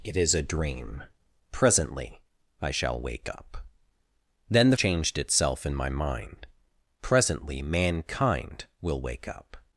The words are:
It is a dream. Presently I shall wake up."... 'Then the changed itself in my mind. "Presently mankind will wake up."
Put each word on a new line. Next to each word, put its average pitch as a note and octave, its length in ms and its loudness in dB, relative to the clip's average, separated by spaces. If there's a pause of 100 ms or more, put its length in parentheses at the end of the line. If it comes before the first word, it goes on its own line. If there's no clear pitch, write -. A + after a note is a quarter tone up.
It D#2 120 -8
is E2+ 200 4
a E2 60 2
dream. C#2 640 -6 (480)
Presently C2+ 680 2 (400)
I C#2+ 100 -2
shall B1 280 -2
wake B1 300 -8
up."... - 380 -10 (840)
'Then A#2+ 200 8
the C3 60 6
changed E2+ 440 0
itself C#2 480 0
in C#2+ 80 0
my C2+ 140 -2
mind. D2+ 580 -4 (560)
"Presently C#2+ 600 2
mankind E2+ 1040 0 (140)
will D2+ 200 -2
wake B1 280 -8
up." - 300 -14 (180)